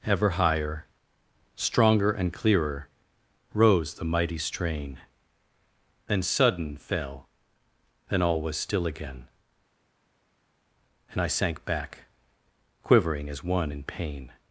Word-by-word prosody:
Ever 105 -1 +2
higher, 80 -3 0 0.7
Stronger 110 -3 +4
and 90 -4 -1
clearer 75 -10 +1 0.6
rose 95 -9 +5
the - - -9
mighty 85 0 -1
strain; 75 -5 -4 1.1
Then 100 -3 0
sudden 90 - +2
fell; 70 -2 -6 0.8
then 90 -3 +1
all 85 -2 +2
was 80 0 -4
still 90 -1 -1
again, 70 -6 -9 1.8
And - - -4
I - - +2
sank - - -1
back, - - -5 0.8
quivering 75 -3 +4
as 70 0 -8
one 90 -4 -1
in 70 0 -9
pain. 70 -6 -8
80 Hz, 110 wpm, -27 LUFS, 75-95 Hz, 1.8 s, rose